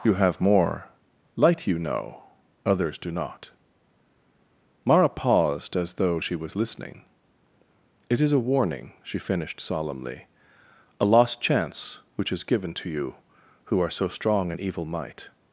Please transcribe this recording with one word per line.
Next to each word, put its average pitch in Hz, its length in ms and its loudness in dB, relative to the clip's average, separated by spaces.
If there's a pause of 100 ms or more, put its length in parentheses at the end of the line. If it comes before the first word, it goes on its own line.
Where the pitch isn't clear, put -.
"You 104 120 4
have 92 260 2
more 90 480 2 (460)
Light. 170 320 2
You 90 120 2
know, 58 440 -6 (420)
others 90 320 0
do 85 140 -8
not." 82 400 -8 (1300)
Mara 160 260 6
paused 85 680 2
as 87 180 -2
though 87 260 0
she 80 180 -4
was 80 200 -8
listening. - 500 -6 (1040)
"It 120 120 2
is 147 120 2
a 139 60 4
warning," 113 640 0
she - 160 -8
finished 87 420 -4
solemnly, 67 680 -6 (720)
"a 113 60 4
lost 117 360 6
chance - 600 -2 (140)
which - 160 -2
is 90 120 -4
given 95 320 0
to - 140 -8
you, 71 260 -4 (500)
who 98 140 2
are 85 100 2
so - 180 -2
strong 95 440 0
in 82 100 -6
evil 90 240 -4
might." 78 460 -8 (220)